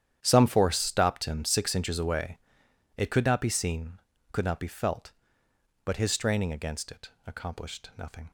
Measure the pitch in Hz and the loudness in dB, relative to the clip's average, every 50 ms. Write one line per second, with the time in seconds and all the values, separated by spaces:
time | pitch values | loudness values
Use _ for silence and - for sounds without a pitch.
0 | _ _ _ _ - - - 123 123 117 - 110 98 87 - - - - - - | _ _ _ _ 0 6 8 8 8 8 6 4 4 6 4 -2 -4 0 2 2
1 | 92 90 - - - - 78 78 78 - - 110 - - - 92 87 - 85 85 | 2 2 2 -2 -6 -4 -4 -4 -2 0 0 0 0 0 -2 -2 -2 -2 -2 -2
2 | 82 82 82 78 82 85 87 _ _ _ _ _ _ _ _ _ _ _ _ - | 0 0 0 -2 -2 -6 -12 _ _ _ _ _ _ _ _ _ _ _ _ -4
3 | 101 - - 127 120 131 123 120 - 117 - - - 87 82 80 80 80 85 - | -4 0 0 0 2 2 0 2 0 -2 -2 0 -2 -2 -2 -2 -6 -10 -12 -16
4 | _ _ _ _ _ _ - - 92 92 85 - 90 85 - - - 98 82 - | _ _ _ _ _ _ -4 -2 0 0 -2 -2 -6 -10 -6 -2 -2 -2 -2 -2
5 | _ - _ _ _ _ _ _ _ _ _ _ _ _ _ _ _ 95 95 - | _ -20 _ _ _ _ _ _ _ _ _ _ _ _ _ _ _ -4 0 0
6 | 110 104 - - - 113 107 104 98 85 78 73 - 80 78 - - - - - | 0 0 0 0 0 0 2 2 0 -2 -2 -4 -4 -6 -6 -6 -10 -12 -14 -18
7 | - - _ _ _ - - - - 87 85 - - 78 - - - - - - | -20 -20 _ _ _ -14 -12 -8 -8 -8 -8 -8 -10 -12 -12 -14 -16 -18 -12 -12
8 | 92 80 - - 78 80 | -12 -10 -10 -14 -14 -14